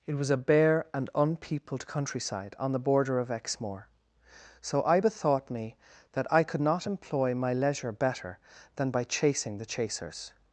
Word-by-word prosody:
It 150 Hz, -, -3 dB
was 140 Hz, 0 st, -2 dB
a 140 Hz, -, +4 dB
bare 155 Hz, +4 st, +5 dB
and 135 Hz, -2 st, -3 dB
unpeopled 145 Hz, -3 st, -1 dB
countryside 120 Hz, -9 st, -5 dB
on 135 Hz, 0 st, -1 dB
the 130 Hz, -, 0 dB
border 140 Hz, -1 st, +3 dB
of 125 Hz, 0 st, -3 dB
Exmoor, 105 Hz, -3 st, -5 dB, 0.7 s
so 140 Hz, -1 st, 0 dB
I 170 Hz, +2 st, +6 dB
bethought 155 Hz, -11 st, +2 dB
me 115 Hz, 0 st, -7 dB, 0.4 s
that 130 Hz, -1 st, -2 dB
I 160 Hz, +1 st, +8 dB
could 160 Hz, -1 st, -3 dB
not 155 Hz, +6 st, +1 dB
employ 145 Hz, -10 st, -1 dB
my 125 Hz, 0 st, -1 dB
leisure 140 Hz, -2 st, 0 dB
better 105 Hz, -6 st, -3 dB, 0.4 s
than 135 Hz, -2 st, -1 dB
by 125 Hz, -1 st, 0 dB
chasing 135 Hz, -8 st, 0 dB
the 115 Hz, -, -9 dB
chasers. 115 Hz, -2 st, -5 dB
135 Hz, 165 wpm, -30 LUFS, 125-150 Hz, 0.7 s, I